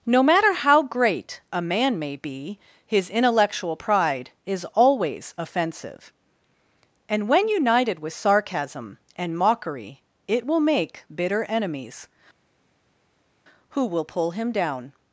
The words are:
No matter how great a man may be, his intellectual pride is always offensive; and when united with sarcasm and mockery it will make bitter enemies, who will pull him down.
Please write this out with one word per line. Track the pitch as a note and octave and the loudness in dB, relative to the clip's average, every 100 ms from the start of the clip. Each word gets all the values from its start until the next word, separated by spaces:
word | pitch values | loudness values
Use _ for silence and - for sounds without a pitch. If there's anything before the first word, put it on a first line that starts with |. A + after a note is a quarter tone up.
No | - B3+ | 4 4
matter | C4+ F4 G#4+ | 6 4 4
how | F4 C#4+ D4 | 2 4 4
great | C4+ B3 A#3+ D3+ - - _ | 4 0 0 0 -6 -18 _
a | F3+ | -6
man | E3+ F#3+ C4+ F#3+ | -2 0 0 -2
may | D3 | -6
be, | C#3 D3 C3+ D3 G#3 _ _ _ | -8 -10 -10 -10 -14 _ _ _
his | G#3 F3+ | -2 0
intellectual | A3 B3 A3+ G#3 - F3 D#3+ | 2 2 4 2 0 -6 -6
pride | - G3+ E3 C3+ B2+ _ - | 0 2 2 -2 -8 _ -8
is | F#3+ F3 G3+ | -8 -2 4
always | B3+ C4+ E3 G2 - - | 4 4 -2 -4 -12 -12
offensive; | C3 F3+ E3 - G#2 G1+ - _ _ _ _ _ _ _ _ _ _ | -6 -2 -4 -6 -14 -16 -20 _ _ _ _ _ _ _ _ _ _
and | G#3+ G#3 | -4 2
when | D#4 A4 | 2 4
united | G#4 B3 A#3+ A#3 E3 | 2 4 2 2 -4
with | D#3 | -8
sarcasm | - G3+ G3+ G3+ F3+ C#3 C#3 A2 - _ | -2 4 4 2 -6 -6 -10 -12 -16 _
and | - F3 E3 | -8 -6 0
mockery | G3 A#3 E3+ C#3 G2+ C3+ _ _ - | 2 2 -4 -8 -12 -18 _ _ -2
it | A#3 | -2
will | B3 E4 | 0 0
make | D4+ C#4 E3 - _ | 2 2 -2 -8 _
bitter | D#3 F3+ G3+ | -6 -2 -2
enemies, | A3 A3 G3 C#3+ A#2+ - - _ _ _ _ _ _ _ _ _ _ _ _ _ _ _ _ | -2 -2 -2 -6 -10 -16 -20 _ _ _ _ _ _ _ _ _ _ _ _ _ _ _ _
who | C#4 A#3+ | -4 0
will | E3+ | -2
pull | D#3 F#3 E3 | -2 -4 -4
him | F3+ A#3 | -2 -4
down. | G#3+ E3 C3 B2+ _ _ | -2 -2 -4 -10 _ _